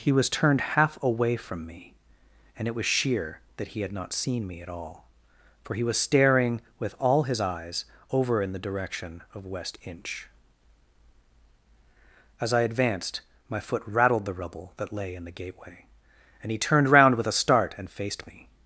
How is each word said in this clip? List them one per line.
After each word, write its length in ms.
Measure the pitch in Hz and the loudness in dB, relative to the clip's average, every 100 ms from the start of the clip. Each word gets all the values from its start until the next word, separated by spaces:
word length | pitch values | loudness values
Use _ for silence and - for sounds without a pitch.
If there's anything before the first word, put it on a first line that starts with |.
He 100 | - | 2
was 200 | 135 127 | 2 2
turned 300 | - 156 135 | 2 2 2
half 380 | - - 156 - | 2 2 2 0
away 320 | 131 113 120 117 | -2 0 0 -2
from 300 | - 87 80 | -6 -10 -10
me, 280 | 80 - _ _ _ _ _ _ - | -14 -20 _ _ _ _ _ _ -6
and 120 | 113 | -6
it 60 | 117 | -2
was 100 | 107 | -2
sheer 560 | - 139 117 78 - _ - | 0 0 -2 -4 -12 _ -12
that 120 | 101 | -8
he 120 | 110 | -6
had 100 | 98 | -6
not 220 | 98 90 | -6 -6
seen 340 | - - 123 98 | -6 -4 -4 -4
me 140 | 87 | -8
at 80 | 87 | -10
all, 400 | 87 80 85 _ _ _ _ _ _ | -10 -10 -14 _ _ _ _ _ _
for 120 | - | -8
he 100 | 104 | -2
was 140 | 117 113 | -2 -2
staring 640 | - 143 135 131 120 117 _ _ | 2 4 6 4 2 -2 _ _
with 160 | 107 - | -8 -2
all 260 | 127 143 | 2 2
his 180 | 135 113 | 2 -2
eyes 420 | 95 87 82 87 - - _ | -2 -4 -8 -12 -12 -20 _
over 300 | 135 123 113 | -2 0 0
in 100 | 98 | 0
the 140 | 95 98 | -4 -6
direction 560 | 98 92 - 90 85 - | -6 -6 -10 -12 -14 -16
of 140 | 104 95 | -16 -10
West 320 | 92 82 - | -10 -10 -12
Inch. 440 | - 85 - - - _ _ _ _ _ _ _ - _ _ _ _ _ _ _ _ _ - _ _ _ | -14 -12 -12 -12 -14 _ _ _ _ _ _ _ -20 _ _ _ _ _ _ _ _ _ -20 _ _ _
As 140 | 117 | 0
I 80 | 117 | 2
advanced 600 | 117 113 127 92 - - _ _ _ | 2 0 0 -2 -8 -12 _ _ _
my 100 | 107 | -10
foot 240 | - 117 - | -4 -6 -2
rattled 400 | 107 123 117 101 | 4 4 4 -2
the 80 | |
rubble 400 | 90 87 - 92 - | -6 -8 -10 -16 -10
that 160 | 104 | -8
lay 220 | 104 98 | -6 -8
in 100 | 90 | -8
the 60 | 85 | -12
gateway, 560 | 87 92 - - 90 _ _ _ _ _ _ | -10 -12 -12 -20 -20 _ _ _ _ _ _
and 80 | 110 | -6
he 80 | 110 | -4
turned 300 | - 151 139 | 4 4 8
round 260 | 143 135 | 10 10
with 120 | 117 110 | 6 0
a 60 | |
start 400 | - - 123 90 - | -2 4 4 4 -6
and 100 | 92 | -12
faced 380 | - 101 - - | -8 -8 -8 -14
me. 220 | 92 - _ | -20 -20 _